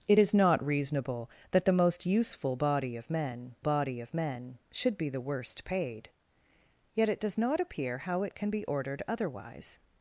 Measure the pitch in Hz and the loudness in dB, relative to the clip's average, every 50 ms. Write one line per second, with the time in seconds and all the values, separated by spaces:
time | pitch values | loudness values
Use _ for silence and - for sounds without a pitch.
0 | _ - 208 214 208 180 - 202 196 180 160 - 123 143 147 143 143 135 151 139 | _ 6 6 6 6 6 6 6 6 6 4 4 2 0 0 0 0 0 -2 -2
1 | 131 - 123 120 117 - - - - _ - 185 - 196 180 180 175 175 170 - | -2 -2 -6 -6 -6 -10 -14 -20 -10 _ 0 4 4 4 4 6 4 4 4 2
2 | - 175 190 226 233 - - - - 135 127 123 147 147 147 143 131 127 117 117 | 0 2 2 2 2 2 0 0 -2 -4 -2 0 0 0 0 0 -2 -4 -6 -8
3 | 117 - 160 160 151 131 120 120 123 127 120 _ - 151 147 147 139 135 127 120 | -6 -4 -2 -2 -2 -2 -6 -8 -12 -14 -16 _ -2 0 0 2 0 -2 -4 -8
4 | 117 - - 165 165 151 127 120 123 127 127 - _ _ - - - 254 208 - | -8 -4 -4 -2 -2 -2 -4 -6 -8 -12 -14 -16 _ _ -6 0 0 0 0 0
5 | 165 143 131 131 123 139 143 127 123 - - - - - 185 190 170 123 113 107 | -4 -4 -4 -4 -4 -4 -4 -4 -4 -6 -8 -8 -6 -4 -4 -4 -2 -4 -6 -10
6 | - - _ _ _ _ _ _ _ _ _ _ _ _ _ _ _ _ _ 220 | -14 -18 _ _ _ _ _ _ _ _ _ _ _ _ _ _ _ _ _ 2
7 | 220 214 202 - - 208 - - 226 247 294 349 359 - - - 135 123 123 135 | 2 2 2 0 -2 -2 0 0 0 2 2 0 -2 -4 -4 -4 -4 -2 -4 -6
8 | - 185 180 180 202 190 - - 208 208 208 214 - - 143 139 131 139 139 139 | -4 -4 -2 -2 -2 -4 -4 -4 -4 -2 -2 -2 -2 -2 -2 -2 -2 -4 -6 -6
9 | - - 226 226 226 160 123 98 107 117 - 69 - - - - _ _ _ _ | -4 -6 -4 -4 -4 -6 -6 -8 -12 -12 -12 -10 -8 -8 -8 -10 _ _ _ _